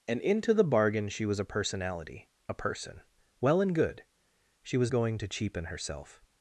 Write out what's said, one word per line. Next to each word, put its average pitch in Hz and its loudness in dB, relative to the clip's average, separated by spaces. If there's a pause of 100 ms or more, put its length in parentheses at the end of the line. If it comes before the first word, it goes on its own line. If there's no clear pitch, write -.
And 120 -2
into 220 2
the 214 6
bargain 107 4
she 110 -4
was 104 0
a 98 0
personality, 92 -4 (200)
a - -6
person. - -6 (380)
Well 156 4
and 196 2
good. 147 0 (580)
She - -2
was 120 2
going 113 0
to 104 -6
cheapen 92 -4
herself. 76 -10 (180)